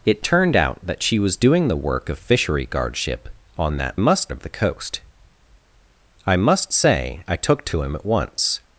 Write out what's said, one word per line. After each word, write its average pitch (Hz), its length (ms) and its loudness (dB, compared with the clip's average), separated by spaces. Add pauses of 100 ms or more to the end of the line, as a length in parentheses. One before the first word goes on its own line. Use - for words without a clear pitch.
It 107 200 0
turned 175 320 2
out 76 280 2
that - 200 -6
she 110 160 2
was 98 180 0
doing 156 300 4
the 85 100 0
work 69 320 -4
of 73 80 -6
fishery 76 480 0
guardship 60 640 -6 (280)
on 76 200 -2
that 67 240 -4
must 139 380 0
of 67 80 -10
the - 100 -12
coast. - 500 -4 (1300)
"I 95 100 4
must 135 380 2
say 76 540 0
I - 80 0
took - 300 0
to 78 180 -2
him 69 100 -4
at - 120 -8
once. - 560 -2 (160)